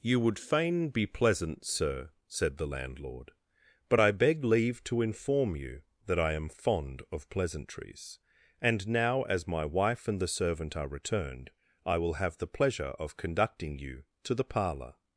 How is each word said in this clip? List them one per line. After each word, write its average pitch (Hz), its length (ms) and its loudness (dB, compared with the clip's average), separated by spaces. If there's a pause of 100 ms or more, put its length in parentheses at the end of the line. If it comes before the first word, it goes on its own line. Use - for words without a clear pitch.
"You 123 160 4
would 117 200 4
fain 165 500 0
be 110 160 2
pleasant, 90 580 0
sir," 69 460 -2 (180)
said 71 300 -2
the 80 80 -4
landlord; 65 680 -8 (540)
"but 120 140 6
I 104 140 8
beg 135 320 4
leave 117 400 4
to 120 160 0
inform 113 560 0
you 65 260 -10 (220)
that 92 120 2
I 80 140 2
am 78 160 -2
fond 73 640 -2
of - 180 -8
pleasantries; - 920 -6 (420)
and 113 260 2
now 117 360 2
as 90 220 0
my 80 200 0
wife 98 420 2
and 101 140 0
the 90 80 2
servant 82 480 -2
are 76 100 -4
returned, 69 640 -4 (340)
I 87 120 2
will 85 160 2
have 87 240 -2
the 87 100 -4
pleasure 110 520 0
of 78 180 -8
conducting 82 640 -2
you 65 240 -12 (180)
to 120 140 -2
the 135 80 -2
parlour." 71 500 -2 (240)